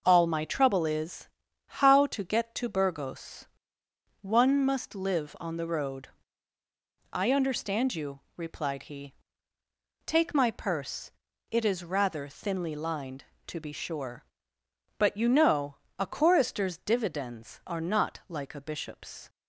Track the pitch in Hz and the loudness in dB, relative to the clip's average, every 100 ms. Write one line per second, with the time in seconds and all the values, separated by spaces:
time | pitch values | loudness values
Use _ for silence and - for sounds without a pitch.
0 | - 180 170 160 156 - 269 196 160 156 | 8 6 6 0 -4 2 4 4 0 -2
1 | 160 - - _ _ _ _ - 269 277 | -4 -10 -20 _ _ _ _ 4 6 8
2 | 285 - 180 220 233 - 240 196 190 160 | 4 -2 -2 -2 -2 -6 -2 0 0 0
3 | 135 135 - - - _ _ _ _ _ | -8 -8 -16 -18 -20 _ _ _ _ _
4 | _ _ 190 226 262 277 269 262 - 202 | _ _ 0 4 4 4 2 -2 -6 -6
5 | 190 175 147 - 165 165 165 165 139 135 | -2 -2 -2 -8 -6 -4 -2 -2 -2 -6
6 | - _ _ _ _ _ _ _ _ _ | -14 _ _ _ _ _ _ _ _ _
7 | _ - 208 277 269 254 - 202 262 170 | _ -2 2 2 2 -2 -2 0 0 -2
8 | 147 139 _ - 165 - 143 139 - 143 | -6 -8 _ -8 -8 -2 -4 -4 -8 -12
9 | 143 _ _ _ _ _ _ _ _ _ | -12 _ _ _ _ _ _ _ _ _
10 | - 320 330 294 240 - 208 160 139 - | 0 0 2 2 2 0 -4 -2 -4 -12
11 | - _ _ _ _ 226 214 180 170 190 | -14 _ _ _ _ 0 0 -2 -2 0
12 | 196 151 139 - 214 190 170 147 160 156 | 0 -2 -8 -6 -4 -2 -2 -4 -4 -4
13 | 131 131 - _ - 160 143 143 - 156 | -6 -12 -16 _ -10 -8 -8 -10 -6 -4
14 | 131 123 _ _ _ _ _ _ _ _ | -6 -8 _ _ _ _ _ _ _ _
15 | 208 202 233 269 294 151 143 - _ - | 0 2 2 4 4 4 -2 -10 _ -8
16 | 190 - 320 359 240 - 190 170 - 240 | -8 2 4 6 2 0 -4 -4 -2 0
17 | 214 147 123 117 - - - 170 165 208 | 0 -4 -6 -10 -14 -20 -8 -4 0 0
18 | 151 - _ 160 143 147 135 151 - - | 0 -4 _ -8 -8 -10 -8 -6 -8 -12
19 | - - - _ | -16 -18 -20 _